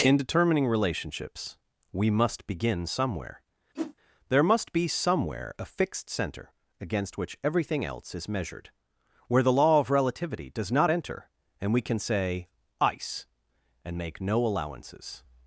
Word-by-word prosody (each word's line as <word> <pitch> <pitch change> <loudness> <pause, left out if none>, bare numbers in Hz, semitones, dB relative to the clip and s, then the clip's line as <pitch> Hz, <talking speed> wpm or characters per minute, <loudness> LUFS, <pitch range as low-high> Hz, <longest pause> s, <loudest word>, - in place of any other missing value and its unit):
In 135 +2 +8
determining 155 +1 +4
relationships 105 -8 -2 0.3
we 105 +4 +2
must 115 +1 +1
begin 100 -2 -1
somewhere. 90 - -3 0.9
There 135 +3 +6
must 220 +7 +3
be 170 0 +2
somewhere 175 - 0
a - - -7
fixed - - -2
center - - -5 0.3
against 100 +1 -4
which 90 -1 -5
everything 150 -2 +1
else 60 -3 -9
is - - -6
measured, - - -6 0.6
where 125 +2 +5
the 130 0 +5
law 150 +3 +7
of 135 -1 -5
relativity 135 - 0
does - - -5
not - - +5
enter - - -2 0.3
and 100 +3 0
we 125 - +4
can 115 -1 -2
say 95 -5 -1 0.3
"Ice" - - 0 0.6
and 85 0 -6
make 85 +1 -7
no 110 +5 +1
allowances. 75 - -6
115 Hz, 145 wpm, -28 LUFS, 90-140 Hz, 0.9 s, In